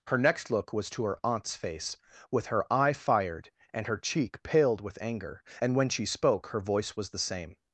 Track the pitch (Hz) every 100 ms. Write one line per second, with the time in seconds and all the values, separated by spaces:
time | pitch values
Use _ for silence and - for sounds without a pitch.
0 | - 127 143 165 - 107 - 107 101 -
1 | 107 - 113 113 - - 95 78 - -
2 | _ - - 123 - 110 - 127 139 143
3 | - 113 92 82 - _ _ 113 110 107
4 | - - - - - 156 139 104 101 -
5 | 113 113 73 - - - 123 127 131 -
6 | 104 - 147 98 - 110 98 101 107 -
7 | 101 98 - 92 85 90 _